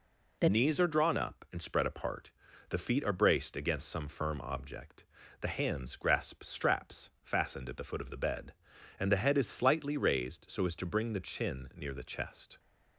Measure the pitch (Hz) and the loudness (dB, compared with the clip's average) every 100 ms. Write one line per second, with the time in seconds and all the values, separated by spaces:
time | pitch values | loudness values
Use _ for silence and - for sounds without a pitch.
0 | _ _ _ _ - 107 139 147 175 156 | _ _ _ _ 4 6 4 4 4 4
1 | 165 113 57 - - 87 - 80 69 - | 4 2 -2 -8 -10 -4 0 2 0 0
2 | 65 50 - _ - - - - - 123 | -4 -6 -12 _ -20 -20 -6 -4 0 0
3 | 107 95 101 78 - 71 76 76 - 82 | 0 4 6 6 2 -2 -2 0 0 -2
4 | 73 - 78 73 62 67 - 55 - - | -4 -2 -2 -2 -4 -6 -6 -12 -12 -20
5 | _ - - - 87 - 143 73 62 - | _ -20 -20 -8 -6 -2 -2 -2 -4 -4
6 | 82 71 - - - - 151 - - - | 2 2 0 -8 -4 0 2 0 -2 -6
7 | - _ - 95 78 - 64 - - - | -6 _ -2 -2 -2 -4 -8 -8 -6 -6
8 | 69 65 73 60 - - _ - - - | -6 -2 -2 -2 -10 -20 _ -20 -20 -4
9 | 98 98 123 143 120 - 127 131 139 147 | 2 4 4 4 2 4 4 2 -2 2
10 | 98 69 62 - - - 90 - 87 104 | 2 2 -2 -8 -4 0 0 0 -2 -2
11 | 117 104 - - 110 67 67 - 73 65 | 0 -4 -4 -4 -2 -4 -8 -8 -6 -6
12 | - - 65 - - - _ _ _ | -8 -6 -8 -8 -12 -14 _ _ _